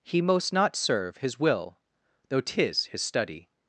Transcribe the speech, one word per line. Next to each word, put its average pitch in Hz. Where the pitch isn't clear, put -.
He 175
most 180
not 190
serve 95
his 123
will, 101
Though 135
'tis -
his -
study. 90